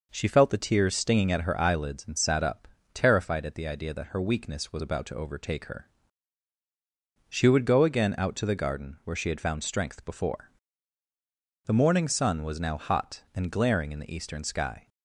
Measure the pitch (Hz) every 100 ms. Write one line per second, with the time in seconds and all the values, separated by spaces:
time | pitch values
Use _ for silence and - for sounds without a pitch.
0 | _ - 110 143 139 104 - 107 95 -
1 | - 113 92 87 85 - 85 82 73 71
2 | - 78 - 78 76 - - _ _ -
3 | 127 101 - 82 78 - 78 73 78 76
4 | 69 95 92 117 - 71 - 78 78 76
5 | - 62 78 71 - 78 - - - _
6 | _ _ _ _ _ _ _ _ _ _
7 | _ _ _ - 123 135 120 127 160 131
8 | 104 - 92 - 107 95 71 69 69 73
9 | - 82 85 78 82 78 - 101 85 -
10 | - - 87 - - _ _ _ _ _
11 | _ _ _ _ _ _ - 110 151 175
12 | 156 - 123 80 78 78 82 76 - 90
13 | - - _ - 90 95 120 98 73 73
14 | - 82 - 76 73 - 69 53 _ _